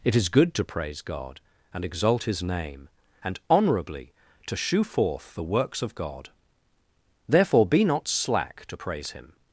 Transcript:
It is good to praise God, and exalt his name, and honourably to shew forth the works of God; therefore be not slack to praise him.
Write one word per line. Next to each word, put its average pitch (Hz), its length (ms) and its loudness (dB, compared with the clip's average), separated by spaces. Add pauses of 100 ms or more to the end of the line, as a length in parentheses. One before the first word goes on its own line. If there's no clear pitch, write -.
It 117 120 2
is 104 140 2
good 165 260 4
to 98 80 0
praise 76 380 -6
God, 67 380 -10 (340)
and 90 120 -6
exalt 85 380 0
his 101 180 -4
name, 78 480 -6 (340)
and 92 160 -6 (100)
honourably 98 640 2 (340)
to - 80 -6
shew 190 280 0
forth 85 520 -2
the 87 80 -6
works 110 380 -2
of 123 140 -8
God; 69 340 -10 (1000)
therefore 143 360 6
be 156 180 4
not 156 240 0
slack - 600 -4
to - 100 -10
praise 76 360 -8
him. 65 220 -16 (200)